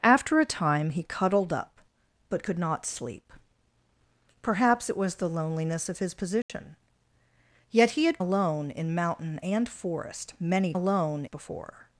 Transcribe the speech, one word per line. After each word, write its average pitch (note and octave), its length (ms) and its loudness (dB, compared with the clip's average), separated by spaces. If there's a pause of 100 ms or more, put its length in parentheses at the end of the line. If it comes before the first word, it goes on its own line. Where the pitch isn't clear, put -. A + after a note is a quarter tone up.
After C4+ 360 6
a D#4 60 4
time D3+ 440 0
he D#3+ 140 -4
cuddled F#3+ 500 0
up, - 240 -6 (520)
but F3 120 -2
could F3 160 -4
not D#3+ 300 -2
sleep. - 440 -10 (1080)
Perhaps A#3+ 480 2
it - 80 -4
was F#3+ 180 -2
the F3+ 140 -2
loneliness D#3+ 600 -2
of F3 100 -8
his F3+ 160 -4
position. G3 600 -6 (960)
Yet A#3 220 6
he D4+ 140 2
had E4 140 2
alone F3+ 540 0
in D#3+ 240 -4
mountain D#3+ 480 -2
and G#3+ 260 0
forest - 720 -8
many F3+ 340 0
alone E3+ 540 0
before. - 640 -12 (120)